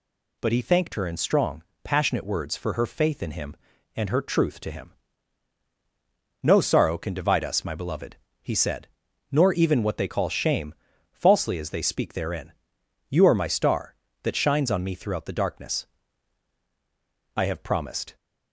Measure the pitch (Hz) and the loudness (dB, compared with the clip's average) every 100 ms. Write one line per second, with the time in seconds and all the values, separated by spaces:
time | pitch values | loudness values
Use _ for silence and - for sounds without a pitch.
0 | _ _ _ _ 113 120 - 175 170 - | _ _ _ _ 0 0 2 2 2 -4
1 | 87 85 - 151 98 73 _ _ - 147 | -4 -4 0 2 0 -4 _ _ -2 0
2 | 147 110 98 95 71 - 113 98 117 - | 2 -2 -2 -4 -4 -4 -4 -2 -4 0
3 | 156 143 85 78 73 - _ _ _ - | -2 0 -6 -6 -8 -12 _ _ _ -6
4 | 101 123 135 - 120 - - 76 65 _ | -2 -2 -2 0 0 -2 -10 -10 -14 _
5 | _ _ _ _ _ _ _ _ _ _ | _ _ _ _ _ _ _ _ _ _
6 | _ _ _ _ 131 196 - 156 85 85 | _ _ _ _ 4 4 6 4 4 0
7 | - 90 87 90 73 - 87 80 87 78 | -4 -2 2 2 0 -6 -6 -6 -6 -6
8 | 71 - _ _ - 107 - 69 - _ | -10 -16 _ _ -6 -2 -2 -4 -10 _
9 | _ _ _ 135 190 170 160 139 107 - | _ _ _ 4 4 4 2 4 2 -2
10 | 98 - 87 - 160 120 76 - _ _ | -2 0 -2 0 0 -2 -4 -12 _ _
11 | _ _ 180 202 - 87 78 87 - - | _ _ 4 4 2 -4 -4 -4 -4 -4
12 | 120 - 82 85 - _ _ _ _ _ | -6 -4 -4 -6 -8 _ _ _ _ _
13 | _ 143 185 110 82 - 147 95 - _ | _ 4 6 4 0 0 0 0 -4 _
14 | _ _ - - 147 147 123 95 95 90 | _ _ -4 0 0 2 0 0 -2 -6
15 | - 87 - 92 95 - 65 - - _ | -4 -6 -4 -2 -4 -4 -8 -8 -8 _
16 | _ _ _ _ _ _ _ _ _ _ | _ _ _ _ _ _ _ _ _ _
17 | _ _ _ - 98 87 - 92 71 - | _ _ _ -2 -2 -2 -2 -2 -2 -8
18 | - - _ _ _ | -10 -16 _ _ _